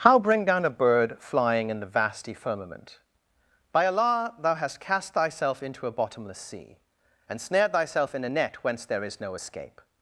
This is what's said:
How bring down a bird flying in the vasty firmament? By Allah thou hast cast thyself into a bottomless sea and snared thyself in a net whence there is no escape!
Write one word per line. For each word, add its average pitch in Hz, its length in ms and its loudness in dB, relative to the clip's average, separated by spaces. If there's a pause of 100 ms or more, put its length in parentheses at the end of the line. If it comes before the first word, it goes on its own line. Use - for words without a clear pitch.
How 254 160 8
bring 214 280 2
down 180 200 2
a 147 60 2
bird 120 480 2
flying 117 500 0
in 107 100 -4
the 101 60 -8
vasty 107 480 -2
firmament? 98 640 -10 (720)
By 170 140 4
Allah 233 560 0
thou 160 140 2
hast 156 240 -6
cast 190 340 -2
thyself 147 480 0
into 135 240 -10
a 120 60 -4
bottomless 110 480 -6
sea - 400 -16 (500)
and 113 100 -6
snared 202 320 2
thyself 156 440 0
in 131 80 -4
a 123 60 -4
net 143 360 -2
whence 120 220 -2
there 104 180 -2
is 101 160 -10
no 95 160 -8
escape! - 480 -12 (200)